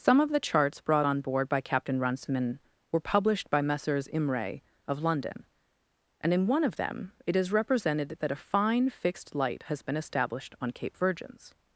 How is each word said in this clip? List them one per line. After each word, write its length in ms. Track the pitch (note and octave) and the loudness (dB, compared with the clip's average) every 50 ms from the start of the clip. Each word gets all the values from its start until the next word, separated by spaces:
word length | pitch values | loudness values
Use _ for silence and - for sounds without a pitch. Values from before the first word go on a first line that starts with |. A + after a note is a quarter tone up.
| - | 6
Some 160 | - B3+ C#4 | 6 6 6
of 120 | D4+ D4 | 6 4
the 80 | D4+ D4 | 0 -2
charts 420 | - - - D#3 C#3+ C#3+ - - | 0 2 2 4 4 2 0 -4
brought 280 | _ - D#3 D3+ D3 | _ 2 2 4 4
on 180 | C#3+ C#3 C#3 | 2 0 0
board 260 | C3+ C#3 C3 C3+ C3+ C3 | -2 -2 0 0 0 0
by 140 | D3 C3+ | 0 -2
Captain 360 | - - C#3 C3 _ - C3 C3 | 0 0 -2 0 _ 0 -2 0
Runciman 600 | B2+ B2+ B2+ - - - C3+ B2+ B2+ A#2+ B2 - _ _ _ _ _ _ | 0 -2 -2 -4 -4 -4 -2 -2 -2 -2 -4 -6 _ _ _ _ _ _
were 80 | - E3 | -4 -2
published 480 | _ - - G3+ G3 A3 G#3+ F#3 - - | _ 2 0 2 4 2 0 0 -2 0
by 140 | - D3 | 0 0
Messrs. 460 | C#3+ D3 D3 D3 - D#3 C#3+ C#3+ C3+ - | 2 0 -2 -2 -2 -2 -2 -2 -2 -2
Imray, 520 | - D#3+ D3+ C#3+ C3 A#2+ G#2+ F#2+ G#2+ - _ _ _ _ _ | -2 -2 0 0 0 -2 -2 -4 -6 -10 _ _ _ _ _
of 160 | - C#3 D3 | -6 -4 -2
London, 440 | D#3 E3 E3 D3 A#2 - - - - _ _ _ _ _ _ _ _ _ _ _ _ _ _ _ | 0 0 0 0 -2 -6 -8 -10 -18 _ _ _ _ _ _ _ _ _ _ _ _ _ _ _
and 140 | - E3+ F3 | 0 2 2
in 120 | F3+ F#3 | 2 2
one 180 | G3+ C4 D#4+ E4 | 2 2 2 2
of 120 | A#3 - | 0 -2
them 360 | - - - - A#1 - F#3+ _ _ - | -2 -6 -6 -6 -8 -10 -12 _ _ -4
it 100 | - F3+ | 0 0
is 160 | F#3+ F#3 F3+ | 2 2 2
represented 600 | G3+ G#3+ A3 - C4 A#3 - D#3+ D3+ D3+ D3 D3 | 0 0 2 2 0 2 2 0 0 0 -2 -4
that 200 | D#3 - - C#3+ | -4 -4 -4 -4
a 60 | C#3 | -4
fine 540 | - - _ - G3+ G#3 A3 A#3 B3 B3+ C4 | -6 -4 _ 2 2 2 2 2 2 0 0
fixed 440 | - - - F3 F3+ - - - - | -2 0 -2 -2 -2 -2 -16 -6 -2
light 280 | C#3+ C3+ B2+ F#2+ - - - | -2 -2 -2 -2 -6 -6 -6
has 120 | D#3 - | -6 -6
been 160 | - - C#3 | -4 -4 -4
established 580 | D#3 D#3 - - C#3 B2 - A#2+ C3 - - - _ | -4 -4 -4 -2 -2 -2 -2 -4 -8 -10 -12 -10 _
on 120 | C3 A#2+ | -6 -6
Cape 220 | - - - - _ - | -6 -6 -8 -8 _ -2
Virgins. 560 | F3+ F#3 F3+ - - - - - - - _ _ _ _ _ | -2 -2 -2 -4 -10 -14 -14 -18 -20 -20 _ _ _ _ _